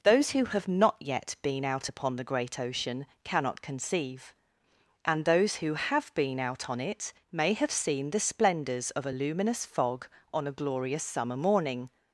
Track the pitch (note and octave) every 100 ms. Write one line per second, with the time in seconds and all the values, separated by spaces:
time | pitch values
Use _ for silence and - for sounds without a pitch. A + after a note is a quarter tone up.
0 | G3+ B3 C#4+ C4+ A#3+ G#3 F#3+ F#3 G#3+ -
1 | C#3 B2+ - - C#3+ C3+ C3+ C3+ - -
2 | C3+ B2 B2 C3 B2 - B2 B2 - B2
3 | C#3+ _ - E3+ C3+ - - C3+ - F#3
4 | C3+ C3 - _ _ _ _ _ _ _
5 | - D#3 D#3 E3+ G#3 - D#3+ D3+ - D4
6 | - - C#3 C3 B2+ C3 - B2 D3+ -
7 | - - _ E3 D#3+ G#3 - - - C#3
8 | C#3+ G#3 - - G#3+ E3 C3+ B2 - -
9 | C3+ C3 C#3+ E3 G#3+ A#3+ - - B2 B2+
10 | - - _ D#3 C#3+ C3+ C#3+ C3 C3 D3+
11 | - C#3 A#2+ B2+ F3 G#3 D3+ B2 B2+ _
12 | _